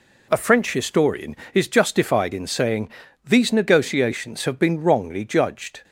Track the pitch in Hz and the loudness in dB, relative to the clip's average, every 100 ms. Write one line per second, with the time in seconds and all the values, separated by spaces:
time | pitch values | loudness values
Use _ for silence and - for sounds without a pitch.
0 | _ _ _ 156 - 240 - 135 - - | _ _ _ -2 4 2 2 -4 0 2
1 | 147 - - - - 196 - 233 190 - | 2 0 -10 -14 -2 -2 2 0 2 0
2 | - 117 92 95 85 - 120 110 107 - | 0 0 0 -4 -8 -4 -2 -2 -6 -12
3 | - _ - 233 233 220 202 170 - 147 | -20 _ 0 2 2 0 4 2 2 -2
4 | 120 113 117 110 - 131 165 165 165 135 | -2 -2 -10 -6 -6 -2 -2 0 0 0
5 | 87 90 107 165 110 69 - - _ | -2 -8 -2 0 -2 -6 -18 -18 _